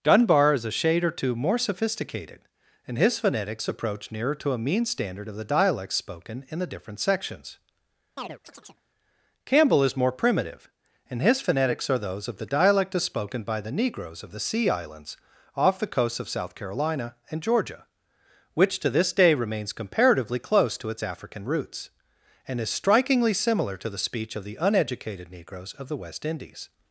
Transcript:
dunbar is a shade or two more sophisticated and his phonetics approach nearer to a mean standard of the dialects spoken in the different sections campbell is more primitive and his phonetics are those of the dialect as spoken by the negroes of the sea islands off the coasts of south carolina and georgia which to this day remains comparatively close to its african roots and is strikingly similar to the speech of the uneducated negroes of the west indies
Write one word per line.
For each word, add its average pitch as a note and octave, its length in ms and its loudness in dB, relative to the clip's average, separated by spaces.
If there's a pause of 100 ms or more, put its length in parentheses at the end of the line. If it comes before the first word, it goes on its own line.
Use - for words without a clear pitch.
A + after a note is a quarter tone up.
dunbar D3+ 520 6
is A#2 100 -2
a A2 60 -2
shade E3 320 2
or E3+ 80 2
two C3 240 -2
more D3 220 0
sophisticated C#3+ 840 -4 (460)
and A#2+ 100 -4
his G#3+ 220 4
phonetics A2+ 480 0
approach G#2 440 -4
nearer A2+ 220 -2
to C#3+ 200 -2
a B2 40 -2
mean D#3 280 0
standard G2+ 420 -6
of G#2 80 -10
the G#2+ 100 -6
dialects C#3+ 500 0
spoken A2 540 -8
in D#3 80 -6
the F3+ 80 -2
different G#2 340 -12
sections F#3+ 600 -4 (1900)
campbell A#3+ 380 6
is C3+ 120 2
more B2+ 160 2
primitive D3+ 580 -2 (380)
and A#2+ 140 -4
his B3+ 180 4
phonetics C3+ 500 0
are B2+ 100 2
those G2+ 280 -4
of G#2+ 100 -8
the A2 80 -6
dialect F#3 500 2
as F3 80 0
spoken A2 400 -4
by A2 160 -4
the G#2+ 120 -8
negroes A2 520 -4
of F2 80 -14
the G#2 80 -10
sea A3+ 300 0
islands D#2 480 -6 (380)
off E3 240 2
the G#3+ 80 -2
coasts A#2+ 300 0
of A2 120 -8
south F2+ 260 -6
carolina A#2+ 580 -4 (160)
and D#3+ 140 -6
georgia A3+ 420 -2 (680)
which F#3+ 260 2
to C3+ 100 2
this D#3 220 2
day E3+ 240 6
remains G#2+ 360 -4
comparatively B2+ 680 2
close E3+ 380 2
to A2 120 -4
its A2 140 -4
african G2 400 -8
roots C#3+ 460 -4 (580)
and B2+ 100 -4
is A2+ 120 -2
strikingly A#3+ 640 4
similar D#3+ 420 0
to G#2+ 140 -6
the G2 80 -6
speech - 360 -4
of G2 120 -6
the G#2 100 -8
uneducated B2+ 760 0
negroes F2+ 440 -12
of C3 160 -12
the D3 80 -4
west E2+ 260 -10
indies C3+ 460 -8 (200)